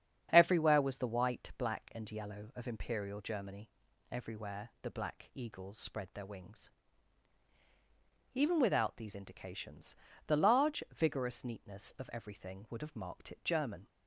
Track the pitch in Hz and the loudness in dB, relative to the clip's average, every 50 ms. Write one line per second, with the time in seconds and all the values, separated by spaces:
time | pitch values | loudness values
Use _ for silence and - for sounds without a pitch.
0 | _ _ _ _ _ - - 170 165 - 185 170 156 156 151 147 139 139 127 - | _ _ _ _ _ 8 8 8 10 10 6 6 6 6 6 6 6 4 2 0
1 | 131 117 113 120 123 127 127 - - - - - 131 113 107 - _ - - 113 | 0 0 2 2 2 2 0 -2 -8 -12 -6 -2 -2 -2 -2 -4 _ -10 -10 -8
2 | 110 104 107 107 104 104 101 104 104 110 - 123 113 123 117 - - - 117 107 | -8 -6 -6 -6 -6 -6 -8 -8 -10 -10 -10 -8 -6 -6 -6 -6 -4 -4 -2 -2
3 | 101 98 101 104 - - 110 101 101 98 95 101 110 _ _ _ _ _ _ _ | -2 -4 -6 -6 -4 -4 -4 -4 -4 -6 -10 -12 -14 _ _ _ _ _ _ _
4 | _ _ 120 123 - - 113 104 107 101 101 101 107 117 _ _ - 117 - 120 | _ _ -8 -6 -6 -6 -8 -6 -6 -6 -6 -6 -8 -10 _ _ -10 -8 -4 -4
5 | 104 92 - _ - - _ - 120 113 - - 95 98 98 - - - - 113 | -4 -4 -6 _ -20 -14 _ -8 -8 -8 -8 -8 -10 -6 -4 -4 -4 -4 -4 -6
6 | 95 - _ 104 98 98 104 92 90 92 107 - - - _ _ _ _ _ _ | -8 -6 _ -10 -8 -8 -10 -10 -12 -10 -8 -8 -8 -8 _ _ _ _ _ _
7 | _ _ _ _ _ _ _ _ _ _ _ _ _ _ _ _ _ _ _ _ | _ _ _ _ _ _ _ _ _ _ _ _ _ _ _ _ _ _ _ _
8 | _ _ _ _ _ _ _ 247 285 311 359 320 277 196 151 123 113 - - - | _ _ _ _ _ _ _ 2 2 4 6 4 4 4 6 4 2 2 0 -4
9 | 113 104 98 98 98 - - - - 95 90 - - - - - - - - - | -4 -2 -2 -2 -4 -8 -12 -10 -10 -8 -8 -8 -10 -10 -10 -8 -8 -8 -8 -10
10 | - - - - - - 156 147 175 208 240 262 285 311 302 - - - - - | -16 -20 -20 -20 0 0 2 6 6 6 6 6 4 2 0 -4 -8 -8 0 2
11 | 165 151 - 139 127 123 120 - - 120 117 - _ - 98 101 - - - - | 2 2 2 0 -2 0 -2 -2 -2 -2 -6 -6 _ -10 -4 -2 -2 -2 -2 -4
12 | 127 - - 117 - 107 104 - - 95 95 95 104 - 123 113 151 156 _ 113 | -8 -6 -6 -8 -6 -8 -12 -10 -10 -10 -10 -10 -10 -8 -6 -6 -6 -4 _ -6
13 | 95 90 - _ - - - _ _ - 170 156 147 120 101 95 107 _ _ _ | -6 -6 -6 _ -10 -12 -12 _ _ 0 0 0 0 -2 -4 -8 -12 _ _ _
14 | _ | _